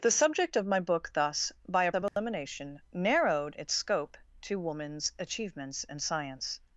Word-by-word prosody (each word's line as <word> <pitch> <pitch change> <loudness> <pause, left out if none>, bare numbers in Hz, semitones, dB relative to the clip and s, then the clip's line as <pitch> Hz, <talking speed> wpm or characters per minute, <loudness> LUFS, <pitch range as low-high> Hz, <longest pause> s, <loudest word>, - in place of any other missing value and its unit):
The 235 - +6
subject 310 - +5
of 225 -4 +3
my 195 -1 +3
book 175 -2 0
thus, 150 -1 +2 0.2
by 185 0 +4
a 175 - +4
of 190 0 0
elimination, 150 -9 -4
narrowed 180 - +3
its 150 - -2
scope 150 - 0 0.3
to 200 -2 -3
woman's 150 -2 -3
achievements 165 - -5
in 145 - -10
science. 140 -4 -3
170 Hz, 160 wpm, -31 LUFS, 145-205 Hz, 0.3 s, The